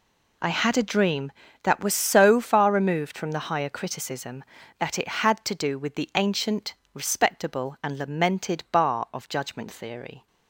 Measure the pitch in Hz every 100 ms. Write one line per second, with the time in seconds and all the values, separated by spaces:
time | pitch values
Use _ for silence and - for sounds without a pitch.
0 | _ _ _ _ 170 165 226 247 208 208
1 | 190 143 139 _ - _ - - 202 -
2 | - 208 196 240 - 214 202 202 196 165
3 | 147 - 156 151 - 156 143 - 185 -
4 | - 131 123 131 - - - _ 165 -
5 | - - 220 220 - 196 147 139 143 147
6 | 147 190 202 196 - 214 - - _ -
7 | - - 240 - 156 139 131 143 147 139
8 | 139 151 180 190 - 170 - 170 156 117
9 | 113 131 - 147 139 - 117 - 113 120
10 | - 135 _ _